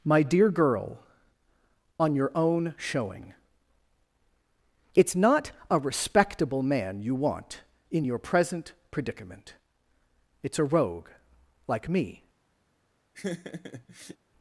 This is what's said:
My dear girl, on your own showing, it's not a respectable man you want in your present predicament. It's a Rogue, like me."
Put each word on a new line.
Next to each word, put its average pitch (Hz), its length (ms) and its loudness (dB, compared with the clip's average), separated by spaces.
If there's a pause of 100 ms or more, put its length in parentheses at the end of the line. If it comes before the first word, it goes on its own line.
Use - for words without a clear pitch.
My 151 200 4
dear 175 260 6
girl, 135 500 0 (1000)
on 156 160 2
your 135 180 2
own 165 420 0
showing, - 600 -6 (1600)
it's 180 200 4
not 247 360 2 (180)
a 180 80 2
respectable 135 880 0
man 101 380 -2
you 117 120 -4
want 127 480 -4 (300)
in 160 160 0
your 120 120 -2
present 175 540 -2 (200)
predicament. 110 640 -10 (840)
It's - 160 -6
a 156 60 2
Rogue, 127 460 0 (580)
like 117 220 -4
me." 165 340 -2 (2250)